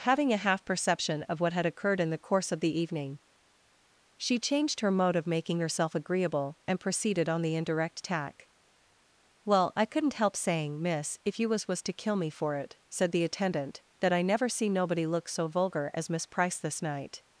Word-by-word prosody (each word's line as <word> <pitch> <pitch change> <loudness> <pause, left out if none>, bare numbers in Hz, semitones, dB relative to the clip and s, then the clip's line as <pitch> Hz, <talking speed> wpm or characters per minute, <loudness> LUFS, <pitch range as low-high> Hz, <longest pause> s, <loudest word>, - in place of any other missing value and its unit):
Having 260 0 +4
a - - +4
half 190 -2 +2
perception 170 -4 +1
of 170 -1 -2
what 170 -1 +2
had 175 -1 +1
occurred 195 +4 0
in 170 -2 +2
the 160 - -2
course 190 +3 0
of 175 - -1
the 160 -1 +1
evening, 150 -4 -4 1.0
she 250 -2 +1
changed 285 +5 +1
her 210 -4 +2
mode 185 -2 +3
of 170 -1 0
making 170 +1 0
herself 165 0 0
agreeable, 160 -3 -1
and 185 -1 0
proceeded 190 -3 +1
on 165 +1 0
the 160 -1 0
indirect 160 0 -2
tack. - - -5 1.0
'Well, 195 -4 +5
I 215 - +4
couldn't 300 +1 0
help 205 -3 +2
saying, 155 -5 -1
miss, 160 -4 -2
if 205 -2 -2
you 230 - +1
was 220 -3 0
was 180 -2 -2
to 195 - -3
kill 210 +3 -2
me 165 -5 -1
for 150 -1 -2
it,' 140 -1 -8
said 185 -2 +1
the 175 -1 +2
attendant, 165 -5 -2 0.2
'that 185 -2 +4
I 175 0 +3
never 220 +7 +2
see 220 -1 +1
nobody 180 -3 +1
look 170 +1 -2
so 170 -2 -1
vulgar 160 -3 -1
as 165 -1 -4
Miss 165 -1 -2
Price 180 -1 0
this 160 -2 -4
night. 145 -5 -6
175 Hz, 205 wpm, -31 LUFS, 160-195 Hz, 1.0 s, Well